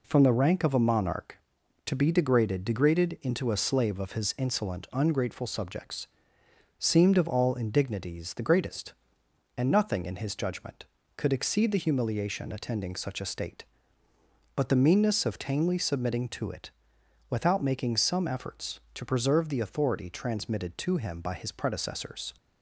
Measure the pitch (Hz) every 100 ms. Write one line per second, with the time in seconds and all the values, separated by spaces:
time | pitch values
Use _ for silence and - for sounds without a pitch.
0 | _ 147 135 120 143 180 147 135 117 113
1 | 90 - - - _ _ _ _ - 131
2 | 143 170 139 127 107 95 98 113 147 165
3 | 175 170 131 120 127 104 - 131 113 95
4 | 95 120 104 - 127 - 101 90 - 131
5 | 156 139 123 - 123 - 90 - - -
6 | - _ _ _ _ _ _ _ - 165
7 | 185 185 156 127 127 127 110 135 131 101
8 | 87 85 82 - 110 180 - - - _
9 | _ _ _ _ _ - 127 196 214 95
10 | 87 90 107 - 98 - - - - _
11 | _ - 143 131 - - 220 202 160 135
12 | 113 107 101 - 87 90 - 110 92 92
13 | - - 95 - 87 - - _ _ _
14 | _ _ _ _ _ - 127 127 139 196
15 | 214 208 117 - - 139 170 180 - 135
16 | 120 120 123 - 101 87 - _ _ _
17 | _ _ _ 117 170 196 135 131 123 113
18 | - 180 160 127 - - - - _ -
19 | 120 127 127 156 160 135 107 - 143 92
20 | 90 - 123 110 - 107 90 - - 180
21 | 107 82 87 92 - - 131 107 - -
22 | - - - - _ _